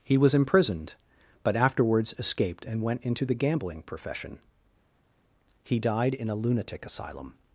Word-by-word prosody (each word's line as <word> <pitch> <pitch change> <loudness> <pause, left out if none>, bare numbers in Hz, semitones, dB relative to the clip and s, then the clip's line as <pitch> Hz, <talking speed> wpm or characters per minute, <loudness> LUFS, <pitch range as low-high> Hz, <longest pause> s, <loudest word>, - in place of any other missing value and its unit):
He 135 - +3
was 140 0 +6
imprisoned, 140 - +3 0.5
but - - +1
afterwards 115 -3 +3
escaped 85 -1 +2
and 110 0 -5
went 120 +2 -2
into 120 +2 -2
the 130 -1 -1
gambling 120 - -2
profession. - - -10 1.2
He 120 - -1
died 115 +3 0
in 115 -4 -6
a 105 - -3
lunatic 115 0 -3
asylum. - - -10
120 Hz, 145 wpm, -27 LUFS, 110-135 Hz, 1.2 s, was